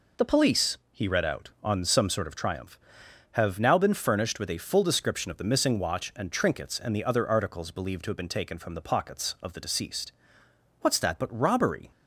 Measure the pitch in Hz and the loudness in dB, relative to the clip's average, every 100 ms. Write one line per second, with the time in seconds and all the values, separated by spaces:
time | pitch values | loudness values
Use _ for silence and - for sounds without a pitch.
0 | _ - 240 294 294 117 - - _ _ | _ -4 4 6 6 4 0 -2 _ _
1 | 98 90 80 65 - _ 107 98 87 - | 0 2 2 -4 -10 _ -2 0 4 2
2 | 98 - 78 - 107 76 60 - _ - | 2 -2 -4 -4 -4 -4 -10 -20 _ -20
3 | - - _ - 104 92 117 175 202 202 | -20 -20 _ 0 2 4 4 6 4 2
4 | - 104 113 - 95 85 - 190 180 143 | 2 2 0 -2 -4 -6 2 2 4 0
5 | - - - - 92 135 139 110 87 90 | -2 -4 -8 -4 0 2 2 0 0 -4
6 | - - 92 - 196 - 69 - 123 107 | -6 -8 -6 0 0 0 -6 -6 -2 0
7 | 123 120 107 110 95 85 85 - 95 92 | 2 0 4 2 2 -6 -8 -6 -4 -4
8 | 110 92 87 110 90 85 - 85 - 113 | -6 -6 -4 -6 -6 -8 -8 -10 -2 -2
9 | - - - - 92 80 - - - - | -2 -8 -8 -6 -10 -10 -6 -6 -4 -8
10 | - _ _ _ _ _ _ _ - - | -10 _ _ _ _ _ _ _ 0 2
11 | 90 - 127 110 156 240 147 58 50 _ | -2 -2 -6 0 0 2 0 -2 -10 _